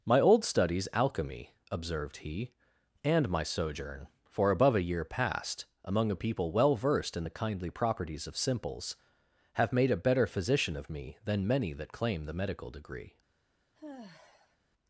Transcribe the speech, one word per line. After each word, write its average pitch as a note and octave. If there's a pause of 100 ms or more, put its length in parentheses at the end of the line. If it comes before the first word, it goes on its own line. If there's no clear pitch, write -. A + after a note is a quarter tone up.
"My B2
old G3+
studies F2+
alchemy," C#2+ (180)
observed D#2+
he, E2+ (520)
"and D3+
my E2
sojourn, D2 (180)
for G2+
above A2+
a G2
year E2+
past, - (200)
among G#2+
a G2
people F#2
well B2+
versed A#2
in E2+
the D#2+
kindly F#2+
properties E2
of -
simples, D2+ (580)
have A#2
made B2+
a G2+
better B2+
physician F#2+
of C#2
me C#2
than G#2
many A2+
that D2
claim F2
the D#2
medical E2+
degree. C#2 (1700)